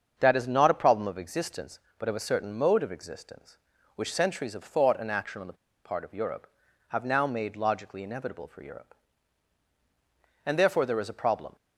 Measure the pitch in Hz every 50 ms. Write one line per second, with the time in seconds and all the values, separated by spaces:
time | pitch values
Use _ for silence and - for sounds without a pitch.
0 | _ _ _ _ 143 131 127 131 117 127 123 135 143 160 165 - - 139 117 107
1 | 104 101 90 92 90 - - 165 165 - - - 73 69 - - _ _ _ _
2 | 110 110 104 - - - 135 101 - 101 104 113 135 170 208 220 156 101 90 82
3 | - 87 78 - - - - - _ - - _ _ _ _ _ _ _ _ -
4 | 107 - - - 170 190 - - 143 113 101 101 - - - 160 139 131 117 -
5 | 110 110 107 101 98 - - 107 95 90 87 _ _ _ _ _ _ - 95 87
6 | 82 - - 95 113 98 57 - - _ _ _ _ _ _ _ _ _ - 113
7 | 117 127 131 139 143 143 120 113 107 104 104 104 107 107 107 101 104 - - 95
8 | 98 98 113 - 127 117 92 87 78 - - - 67 69 - - - _ - _
9 | _ _ _ _ _ _ _ _ _ _ _ _ _ _ _ _ _ _ _ _
10 | _ _ _ _ _ _ _ _ _ 147 147 160 190 196 - 175 139 123 120 113
11 | 104 101 110 - - 117 107 - 78 - - _ _ _ _